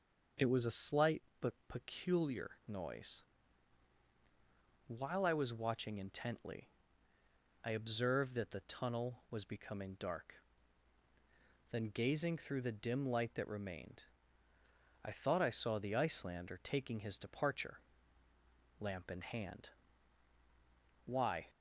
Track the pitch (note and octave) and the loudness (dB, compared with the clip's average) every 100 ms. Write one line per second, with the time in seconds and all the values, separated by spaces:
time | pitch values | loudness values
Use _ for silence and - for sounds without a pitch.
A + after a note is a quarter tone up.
0 | _ _ _ - C3 B2+ A#2 - - D3 | _ _ _ 2 4 6 4 2 4 6
1 | D#3 D#3+ _ _ B2 - _ B2+ - - | 6 4 _ _ -2 -2 _ -10 -8 -6
2 | - F3 D#3 A2+ - - - G2+ D#2 A1+ | 2 4 4 0 -4 -10 -6 -4 -4 -4
3 | - - - _ _ _ _ - _ _ | -6 -8 -12 _ _ _ _ -20 _ _
4 | _ _ - _ _ _ _ _ - A#2 | _ _ -20 _ _ _ _ _ -12 -4
5 | C#3 F#3 F#3 D#3 B2+ A2+ A2+ A2+ - G#2 | 0 2 4 4 2 2 0 0 -2 -4
6 | F#2+ - A#2+ A2+ - - - _ _ _ | -6 -4 -4 -4 -8 -10 -12 _ _ _
7 | _ _ _ _ _ _ A2+ A2 A2 A2 | _ _ _ _ _ _ -2 -2 -2 2
8 | B2 C3 C3 B2 G#2+ G2+ - - B2 A#2+ | 4 4 2 0 -2 -4 -6 -2 0 0
9 | B2 B2 - A2+ - G#2 - G2+ F#2+ F#2+ | -2 -6 -8 -8 -6 -10 -6 -6 -6 -4
10 | F#2+ D#2+ - - _ _ _ _ _ _ | -4 -4 -6 -20 _ _ _ _ _ _
11 | _ - _ - - _ _ A#2+ A2 G#2+ | _ -20 _ -20 -20 _ _ -2 -2 2
12 | A#2 D3+ E3+ E3 - C#3 B2 G#2+ A#2 B2+ | 2 4 2 -2 -2 -2 -2 -2 0 0
13 | C3+ A#2+ A#2 - - G#2 G2 E2 - - | 2 2 0 -2 -4 -4 -4 -8 -10 -12
14 | - _ _ _ _ _ - _ _ _ | -14 _ _ _ _ _ -20 _ _ _
15 | - - C3 F3+ C#3+ - A#2+ G#2+ G2 A2 | -10 -2 2 4 4 2 0 0 2 2
16 | D#3+ - F#2 F2 F2 F#2 - C#3+ - A2+ | 2 2 -2 -6 -6 -10 -2 -2 -2 -4
17 | G#2 - - - C#3+ - - - - - | -4 -6 -10 0 0 0 -6 -8 -20 -20
18 | _ - - _ _ - _ - G#2 F#2 | _ -20 -20 _ _ -20 _ -6 -4 -4
19 | - F2+ - A#2 F#2 - - - - _ | -6 -8 -4 -4 -4 -8 -14 -18 -20 _
20 | _ _ _ _ _ - - - _ _ | _ _ _ _ _ -20 -20 -20 _ _
21 | - B2+ A#2 E2+ - _ | -4 2 2 0 -6 _